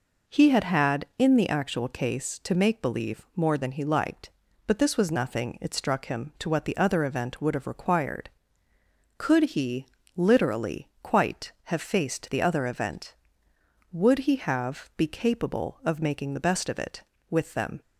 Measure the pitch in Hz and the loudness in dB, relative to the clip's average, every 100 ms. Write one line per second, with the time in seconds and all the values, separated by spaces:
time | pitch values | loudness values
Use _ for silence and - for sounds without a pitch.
0 | _ _ _ - 294 240 180 175 143 143 | _ _ _ 6 6 6 2 2 2 2
1 | - - 269 254 185 147 135 - 123 - | -4 2 6 6 4 0 -2 -4 -6 -4
2 | 127 120 - - - 180 208 226 127 117 | -4 -2 -8 -10 -2 2 2 2 -2 -2
3 | 113 107 - - 160 151 131 139 147 151 | -4 -8 -10 -2 0 0 -2 -4 0 0
4 | - - - _ _ _ - 208 285 - | 0 -8 -20 _ _ _ -2 2 2 2
5 | 185 156 127 117 120 - - - - 135 | 0 0 -2 -4 -6 -6 -8 -4 -2 -4
6 | - 120 143 _ 170 156 - - 190 175 | -4 -6 -6 _ -2 -2 -2 0 0 2
7 | 143 135 120 - 151 143 131 123 - 175 | 0 -4 -6 -4 -2 -2 -6 -8 -2 0
8 | 135 - - _ _ _ _ _ _ _ | -2 -8 -14 _ _ _ _ _ _ _
9 | _ _ - 320 302 160 127 123 - _ | _ _ 4 4 4 0 -2 -4 -8 _
10 | _ - 180 254 147 110 104 - - _ | _ 0 4 6 4 0 -4 -6 -12 _
11 | - 208 120 - - _ - 160 - 202 | 2 2 2 -4 -16 _ -6 -6 -2 -2
12 | 135 - - 135 175 160 123 123 104 - | -2 -6 -4 0 0 0 -4 -4 -6 -6
13 | - _ _ _ _ _ _ _ _ 170 | -16 _ _ _ _ _ _ _ _ 2
14 | 214 269 269 269 - 131 123 139 - - | 4 4 2 0 0 -2 -2 -8 -16 -2
15 | 156 - 233 - 151 - - - - 156 | -2 0 -2 0 -4 -4 -6 -4 -4 -2
16 | 156 143 139 139 170 185 - - - - | -2 -2 -6 -2 0 0 -4 -6 -8 -10
17 | _ _ _ 160 - - 107 - _ | _ _ _ -2 -2 -6 -6 -8 _